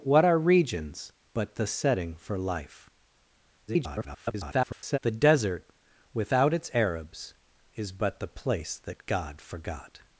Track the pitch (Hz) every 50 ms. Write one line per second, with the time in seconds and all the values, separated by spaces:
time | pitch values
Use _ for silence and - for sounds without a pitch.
0 | - 135 139 151 165 180 170 165 160 175 180 180 160 123 - 82 78 76 76 -
1 | - - _ _ _ _ _ 113 104 - _ - 110 98 - - - 139 127 95
2 | 87 82 80 80 - - 104 95 95 92 87 82 71 - - - - - _ _
3 | _ _ _ _ _ _ _ _ _ _ _ _ _ - 113 - - - 73 107
4 | - - 67 - - - 107 104 82 78 - 131 127 - - - - - - 139
5 | - 120 110 113 143 147 156 139 113 95 90 82 - _ _ _ _ _ _ _
6 | _ _ - 117 104 - 135 127 135 147 160 170 - - - 120 110 95 85 80
7 | 80 80 - - - - - _ _ _ _ _ _ _ _ - 107 95 95 98
8 | 110 98 - - - 90 _ - - 135 113 85 85 - - - _ - 92 _
9 | - - 110 90 80 76 73 71 - - - 85 80 87 78 73 - - _ -
10 | - _ _